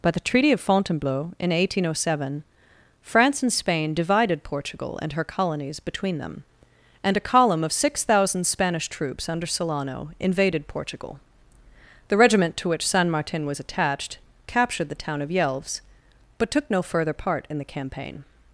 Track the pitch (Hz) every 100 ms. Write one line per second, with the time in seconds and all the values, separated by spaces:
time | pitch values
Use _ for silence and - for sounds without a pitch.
0 | 170 - - 247 294 226 - 196 196 160
1 | 143 135 160 - 175 165 185 202 170 156
2 | 170 151 139 147 - _ _ _ _ _
3 | - 226 262 277 247 - - 165 156 156
4 | 170 202 226 156 - 143 - - - -
5 | 156 147 160 - 185 151 139 151 - -
6 | 196 160 90 - - _ _ _ _ _
7 | 196 202 - 254 247 165 160 - 294 294
8 | - 208 196 185 175 - 185 170 - -
9 | 143 - - 165 170 - 170 147 135 127
10 | 143 - 185 185 196 160 147 156 147 -
11 | - 139 _ _ _ - - - - -
12 | _ 208 240 214 170 - 180 160 - 190
13 | 175 156 147 165 147 143 - - 156 139
14 | - - - _ - 240 240 - 151 147
15 | - 147 143 185 147 131 - - - -
16 | _ _ _ _ 226 294 - 190 - 170
17 | 156 151 - 156 - 151 139 147 135 -
18 | - - 135 _ _